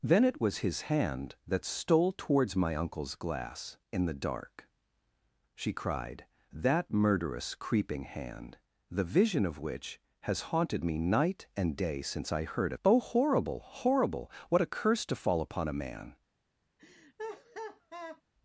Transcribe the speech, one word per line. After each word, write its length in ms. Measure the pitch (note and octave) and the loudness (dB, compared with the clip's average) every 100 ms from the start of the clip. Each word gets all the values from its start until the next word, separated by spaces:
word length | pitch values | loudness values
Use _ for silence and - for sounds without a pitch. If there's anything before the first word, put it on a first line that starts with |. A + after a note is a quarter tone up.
"Then 200 | A#2 F#3 | 6 6
it 180 | B3+ - | 6 4
was 180 | A2 - | 0 2
his 300 | G2 E2 - | -2 -2 -2
hand 460 | D3+ F2+ C2 C#2 - - | 0 0 -2 -6 -10 -2
that 160 | F#2 | -2
stole 480 | - - - D#3+ F3+ | -2 -8 4 4 4
towards 440 | - - C#3 A#2 | -2 2 2 4
my 200 | F#2+ E2+ | 2 2
uncle's 380 | D#2 E2 - C#2 | 0 -2 -4 -8
glass 640 | - E2+ C#2+ A#1 A#1+ - - _ | -6 -4 -4 -6 -10 -14 -16 _
in 160 | F#2 F2 | 0 0
the 80 | |
dark!" 520 | C#2+ D2+ A#1+ - - _ _ _ _ _ _ _ _ _ | 0 -4 -4 -8 -20 _ _ _ _ _ _ _ _ _
she 200 | - A2+ | -6 -6
cried; 520 | - F#2+ C#2+ A#1+ C2 - _ _ | -4 -2 -2 -4 -10 -16 _ _
"that 400 | D#2 B2+ D#3+ - | -2 2 2 2
murderous, 640 | G#2 G#2 F#2+ E2 B1 - | 4 4 4 0 -4 -8
creeping 480 | - - A2+ F#2+ C#2+ | -8 0 0 0 -6
hand, 560 | C2 - B1+ A1 A#1+ - _ _ _ | -6 -8 -8 -10 -14 -16 _ _ _
the 140 | F2+ | -2
vision 420 | E2+ B2+ A3 E3+ | 2 4 4 4
of 140 | F#2 D2 | 0 0
which 420 | D2+ C2 - - _ _ | -6 -6 -10 -16 _ _
has 280 | - G2 - | -2 -2 0
haunted 340 | E3 F3 G2 | 0 0 0
me 140 | E2+ D#2 | 0 0
night 520 | E2 A2 E3 G3 - | 2 2 2 -2 -8
and 220 | - F2 C#2+ | -2 0 0
day 240 | F2 C#2 | -2 -2
since 300 | - - - | -4 -6 -2
I 140 | D#2 | -2
heard 280 | D#2+ - F2 | -2 -2 -2
of. 80 | B1+ F#3+ | 2 4
Oh, 140 | A#3+ | 4
horrible! 600 | - A#3 D4 F3+ D2+ B1 | 2 0 2 0 0 -6
horrible! 720 | - - B3 C4+ - C2 A#1 - - | -10 -2 0 2 0 -2 -8 -16 0
What 140 | F3 | 0
a 40 | - | 2
curse 380 | - G#3+ A3+ | 0 2 0
to 120 | - C3 | -2 -2
fall 260 | G#2+ F2 | 2 2
upon 260 | D#2 - D#2+ | 0 -2 -2
a 100 | C#2+ | -2
man! 380 | C2+ A1 A#1 - _ _ _ _ _ _ - - D4 _ A4 - _ - A4 - _ E4+ E4 D#4 _ _ | -6 -8 -14 -18 _ _ _ _ _ _ -20 -20 -20 _ -10 -10 _ -12 -12 -12 _ -12 -12 -14 _ _